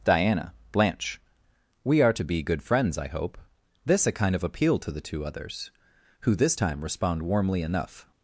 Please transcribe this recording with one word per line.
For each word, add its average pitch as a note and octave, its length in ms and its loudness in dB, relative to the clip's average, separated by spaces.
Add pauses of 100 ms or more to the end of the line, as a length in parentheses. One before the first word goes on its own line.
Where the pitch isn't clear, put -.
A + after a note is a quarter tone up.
Diana, F2+ 500 2 (180)
Blanche, - 500 0 (640)
we D3 180 2
are A#2 120 6
to - 100 -4
be D#2+ 200 -2
good E2 180 -2
friends, A#2 360 0
I D2 100 -6
hope?" D#2 300 -6 (480)
This F#3+ 200 2
a A2+ 60 2
kind F#2 240 0
of F2 80 -2
appeal C#3+ 360 0
to - 120 -6
the D2 100 -8
two D2+ 240 -6
others, - 460 -12 (500)
who A2 140 2
this C#3 200 2
time D2 280 -2
respond E2 400 -2
warmly F#2+ 400 0
enough. D#2+ 480 -6 (140)